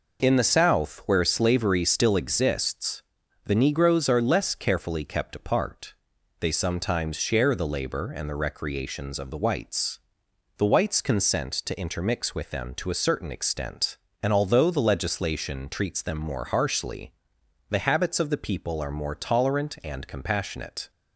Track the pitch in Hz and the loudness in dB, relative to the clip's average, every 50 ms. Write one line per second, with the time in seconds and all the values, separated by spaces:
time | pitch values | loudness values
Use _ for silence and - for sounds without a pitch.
0 | _ _ _ _ - 127 135 131 120 - - 160 170 180 139 82 76 - - - | _ _ _ _ 4 4 4 4 4 4 4 4 4 4 4 2 0 -4 -8 -10
1 | - - 98 90 85 - - - 113 113 127 120 113 101 92 90 85 - - - | 0 2 4 4 4 2 2 2 4 4 4 4 4 2 2 2 2 0 2 2
2 | 120 113 101 92 69 62 - - 127 127 - - - - - _ - - - - | 4 4 4 2 0 0 -2 0 2 2 0 0 -4 -6 -6 _ -8 -8 -8 -10
3 | _ _ _ _ _ _ _ _ _ - 101 110 127 147 147 156 170 170 170 165 | _ _ _ _ _ _ _ _ _ 2 4 4 4 4 4 4 4 4 4 4
4 | 139 - 123 120 117 120 156 196 190 - - _ - 120 95 85 - 87 82 80 | 4 2 2 2 4 4 2 2 2 -2 -6 _ 0 0 0 2 0 -2 -4 -4
5 | 73 - - 82 - _ - - _ - 117 117 73 - - _ - - - _ | -4 -2 -4 -4 -4 _ -10 -12 _ -2 0 0 0 -2 -8 _ -18 -18 -18 _
6 | _ _ _ _ _ _ _ _ - 82 78 - - 90 90 87 - - 90 82 | _ _ _ _ _ _ _ _ -2 -2 0 0 -2 -2 -2 -2 -2 -2 0 0
7 | 80 80 78 - - - 113 110 123 143 123 85 85 73 73 69 67 64 65 69 | 0 -2 -4 -4 -2 0 2 2 4 2 2 0 -2 -2 -2 -4 -4 -4 -4 -6
8 | 85 120 151 76 78 76 73 73 76 73 - - 80 76 69 69 65 67 - - | -6 -6 -6 -6 -6 -6 -4 -2 -4 -4 -4 -6 -6 -4 -4 -4 -6 -6 -8 -8
9 | 69 69 69 71 69 65 71 76 90 117 92 64 55 _ - - - - - _ | -8 -8 -8 -8 -8 -8 -6 -2 -2 -2 -2 -2 -6 _ -6 -4 -4 -4 -6 _
10 | _ _ _ _ _ _ _ _ _ _ _ - 107 104 120 160 208 208 - - | _ _ _ _ _ _ _ _ _ _ _ 2 4 4 6 4 4 2 -2 -2
11 | - - 117 101 - - - 85 67 - - - _ - - - 92 82 - - | 0 2 2 2 2 0 -2 -2 -4 -4 -8 -8 _ -6 -6 -4 -4 -4 -4 -2
12 | 87 107 123 - - - - 82 73 - - 67 62 64 65 - - 90 85 - | -2 -2 -2 -2 -4 -6 -6 -6 -6 -4 -6 -6 -6 -6 -8 -6 -4 -4 -4 0
13 | - 160 160 - - 76 64 - - - - - 65 52 50 - - - - _ | 0 0 0 -2 -4 -10 -8 -6 -4 -4 -4 -4 -6 -8 -4 -4 -4 -4 -4 _
14 | _ _ _ _ - 104 104 101 101 92 120 123 151 180 170 156 117 110 101 85 | _ _ _ _ 0 2 4 4 4 6 6 6 6 4 2 2 4 4 4 4
15 | - 85 - - 92 82 78 73 - - 71 67 67 69 - - 101 87 - - | 2 -4 -2 -2 -2 -2 -2 -2 -4 -6 -6 -6 -6 -8 -4 -4 -4 -4 -4 -6
16 | - - 80 78 78 78 69 64 58 - - 113 143 139 - - - 64 57 50 | -4 -4 -4 -2 -2 -4 -4 -4 -4 -2 0 0 0 0 -2 -4 -4 -6 -8 -8
17 | 52 - _ _ _ _ _ _ _ _ _ _ _ _ 104 98 - 135 143 165 | -12 -14 _ _ _ _ _ _ _ _ _ _ _ _ -4 -2 0 0 2 2
18 | 180 170 - - 160 147 151 143 - - 101 - _ 82 82 78 73 71 73 76 | 0 -2 0 -2 0 0 -2 -4 -2 -4 -4 -2 _ -4 -2 -2 -2 -4 -4 -4
19 | 73 73 73 - - - 117 120 127 135 139 143 147 147 - - - - - 65 | -4 -4 -6 -6 -2 0 2 2 2 2 0 0 -2 -4 -8 -10 -10 -8 -8 -8
20 | 67 - - 69 65 - 104 101 95 - - 65 55 - _ - - _ _ _ | -8 -8 -10 -8 -4 -2 -2 -2 -2 -6 -8 -10 -10 -10 _ -14 -14 _ _ _
21 | _ _ _ | _ _ _